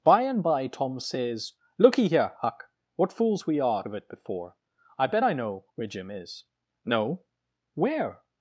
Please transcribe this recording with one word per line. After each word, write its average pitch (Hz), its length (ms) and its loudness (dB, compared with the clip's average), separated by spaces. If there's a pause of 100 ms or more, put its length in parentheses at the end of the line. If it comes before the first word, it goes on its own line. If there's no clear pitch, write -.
By 202 200 8
and 262 180 -2
by 151 240 2
Tom 131 340 -6
says: 120 540 -6 (240)
"Looky 226 300 6
here, 143 340 2
Huck, - 300 -6 (240)
what 185 180 0
fools 220 320 0
we 156 140 0
are 113 260 0
of 104 80 -8
it 104 140 -10
before! 90 480 -10 (420)
I 135 100 0
bet 214 180 0
I 220 100 2
know 107 400 -6
where 113 140 -8
Jim 98 240 -10
is." 90 320 -14 (420)
"No! 120 380 -2 (500)
Where?" 214 480 -4 (180)